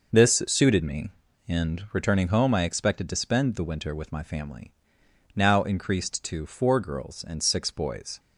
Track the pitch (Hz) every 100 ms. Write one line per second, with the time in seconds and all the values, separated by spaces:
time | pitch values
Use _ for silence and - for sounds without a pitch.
0 | _ 113 120 - - - 139 101 78 73
1 | 98 _ _ _ - 85 82 85 104 -
2 | - 98 90 107 131 104 85 - 107 -
3 | 85 - - 117 139 98 80 78 76 76
4 | 76 78 78 78 73 67 - _ _ _
5 | _ _ _ - 101 101 - 95 - 92
6 | - - - 82 76 - 127 131 82 69
7 | - - - 80 - 92 - - 73 52
8 | - - _